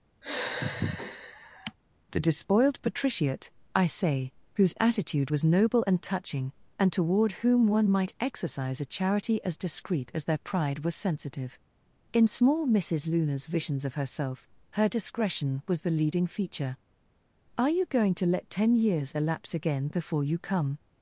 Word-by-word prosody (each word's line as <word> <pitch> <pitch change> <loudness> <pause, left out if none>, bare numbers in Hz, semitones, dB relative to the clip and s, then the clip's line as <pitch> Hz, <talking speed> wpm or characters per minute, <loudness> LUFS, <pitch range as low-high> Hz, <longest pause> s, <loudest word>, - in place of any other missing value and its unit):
the - - -1
despoiled 200 - +3
patriciate, 230 - 0 0.3
I 185 - +5
say, 140 -7 +1 0.2
whose 195 -5 +5
attitude 205 - +1
was 150 0 0
noble 215 +8 +4
and 185 -3 +2
touching, 140 -8 -3 0.3
and 190 -2 +4
toward 190 +4 +2
whom 240 +2 +4
one 210 0 +3
might 195 -1 +1
exercise 145 - -2
a 145 - -4
charity 205 - -1
as 175 -4 -2
discreet 160 -6 -2
as 155 -2 -4
their 160 -2 0
pride 150 -4 -3
was 170 0 0
sensitive. 145 - -3 0.5
In 230 -1 +6
small 280 +8 +3
Missus 175 - +1
Luna's 150 -4 0
visions 155 -4 -2
of 135 +1 -5
herself, 135 -1 -3 0.2
her 215 +1 +2
discretion 185 - -1
was 175 -4 0
the 175 - -2
leading 160 +3 +1
feature. 150 -9 -5 0.8
"Are 250 +4 +3
you 360 +3 +1
going 215 -8 +2
to 185 - -1
let 180 +1 0
ten 225 +5 +3
years 170 - +1
elapse 155 +3 -2
again 145 -3 -2
before 155 -3 -2
you 160 +4 -1
come?" 160 -6 -2
175 Hz, 145 wpm, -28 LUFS, 145-210 Hz, 0.8 s, In